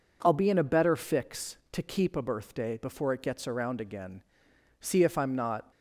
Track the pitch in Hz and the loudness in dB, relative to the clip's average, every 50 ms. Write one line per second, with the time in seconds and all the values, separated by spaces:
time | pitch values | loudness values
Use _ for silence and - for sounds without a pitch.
0 | _ _ _ _ - 175 160 143 196 202 196 175 156 127 165 160 160 170 160 - | _ _ _ _ 2 2 4 4 2 4 4 4 2 4 4 4 6 4 2 2
1 | - - 165 135 - - - - - - - _ _ _ - - - - - 202 | 0 0 0 0 0 -4 -10 -10 -10 -10 -12 _ _ _ -8 -8 -8 -4 0 0
2 | 185 170 - 156 123 117 117 107 104 - - 131 117 113 113 113 - 131 - - | 0 0 0 -4 -2 -2 -4 -4 -4 -8 -6 -6 -4 -4 -4 -6 -6 -10 -6 -2
3 | 151 135 131 127 - 139 123 - - 135 117 123 120 123 127 113 110 101 104 98 | -2 -2 -2 0 -2 -6 -6 -4 -6 -4 -2 -2 -2 -2 -4 -6 -6 -8 -8 -10
4 | 92 92 92 98 _ _ _ _ _ _ _ _ _ _ _ _ - - - 185 | -10 -10 -12 -14 _ _ _ _ _ _ _ _ _ _ _ _ -6 2 4 6
5 | 170 160 - 156 139 131 131 131 120 117 110 - - _ _ _ | 6 6 4 0 -2 0 0 0 0 0 -2 -4 -6 _ _ _